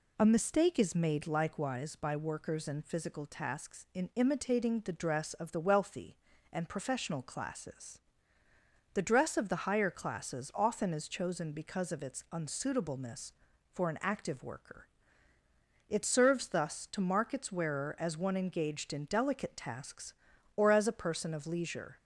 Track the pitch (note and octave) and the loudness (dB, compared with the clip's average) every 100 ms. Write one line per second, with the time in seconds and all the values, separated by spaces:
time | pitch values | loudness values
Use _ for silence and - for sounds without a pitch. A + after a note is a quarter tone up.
0 | _ - G#3+ A3+ - D#4 F4 D4+ F#3 E3+ | _ 4 6 6 4 4 4 6 2 4
1 | E3 D3+ E3 D3+ D#3+ - C#3+ B2+ D3+ - | 2 2 0 2 0 0 -4 -2 -6 -4
2 | D3+ D3 D#3+ D#3 - D#3 D#3 C#3+ - E3+ | -4 -2 -2 -4 -4 -4 -4 -6 -4 -4
3 | D#3+ D3+ C#3+ - C3+ C#3 - - - F#3 | -4 -8 -10 -6 -6 -6 -8 -16 -10 -6
4 | F3+ - B3+ C#4+ - B3 A#3 A3+ G3+ E3+ | -4 0 2 2 2 2 2 -2 -4 -4
5 | E3 D#3 D#3 - E3 E3+ E3+ G3+ F#3+ - | 0 0 -2 -10 -6 -2 4 4 4 -10
6 | E2 - _ - _ D#3+ E3+ G3 - B3+ | -14 -18 _ -20 _ -8 -6 -6 -2 -2
7 | - C#3+ - - A2+ - - - - - | -2 -6 -6 -8 -8 -10 -16 -16 -18 -18
8 | _ _ _ _ _ _ _ _ _ - | _ _ _ _ _ _ _ _ _ -4
9 | F3+ A#3 D#4 - G#3 F3 - G#3 G3 - | 6 6 6 0 0 -2 0 2 2 0
10 | D#3+ A2+ - C3 C3+ - G#3+ - G3 D#3 | -6 -6 -6 -8 -8 0 0 2 -2 -2
11 | - - F3+ F3+ E3 D3 - F#3+ F3+ D3+ | -6 -4 -4 -2 -6 -8 -6 -4 -4 -4
12 | C3+ - - E3 D#3 - C4 C4 D#3+ C3 | -6 -10 -10 -8 -6 -4 -2 -2 -2 -6
13 | B2 A2+ - _ _ _ _ - F3 D#3 | -6 -10 -14 _ _ _ _ -2 -2 0
14 | F#3 G#3 - C3 C#3+ C#2+ - - - _ | -4 -4 -6 -8 -10 -12 -14 -20 -20 _
15 | _ _ _ _ _ _ _ _ _ G#3 | _ _ _ _ _ _ _ _ _ -2
16 | - - B3+ C4 - F3 D3+ - - - | 2 6 8 6 2 0 0 -4 -8 -2
17 | F3+ F#3+ A3+ C4 - F3+ D#3+ C#3+ C#3+ - | 2 2 0 -4 -4 -2 0 0 -4 -2
18 | E3+ D#3+ F#3+ F#3+ F#3 E3+ D3+ D3+ - C#3+ | -4 0 0 0 -2 0 -2 -4 -6 -6
19 | D3 G3+ C#4 C4 - - C3+ A#2+ - - | 0 0 2 -2 -6 -6 -8 -8 -10 -14
20 | - _ _ _ _ - G#3 G#3+ G#3+ - | -16 _ _ _ _ 4 6 6 4 -2
21 | F3 D#3+ E3 D#3 D#3 E3+ E3 A#2 - - | -4 -2 -4 -6 -4 -4 -4 -6 -10 -14